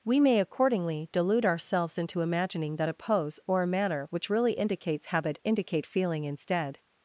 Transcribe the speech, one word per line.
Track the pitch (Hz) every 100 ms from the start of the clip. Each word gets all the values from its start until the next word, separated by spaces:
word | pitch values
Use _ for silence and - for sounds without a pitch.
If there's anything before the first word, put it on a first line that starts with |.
We | 220 269
may | 277 226
accordingly | 185 - 262 214 170 156 160
delude | 180 175 226
ourselves | 226 170 - 185 170 -
into | 170 175
imagining | 165 170 185 170 156 156
that | 160
a |
pose | 160 - 208 151 - -
or | 185
a | 180
manner | 180 202 147 143
which | 175 -
really | 214 240
indicates | - 208 190 - 151 -
habit | 165 156 147
indicate | 214 214 185 165 -
feeling | 190 185 156 147
instead. | 143 - 180 143 139 _ _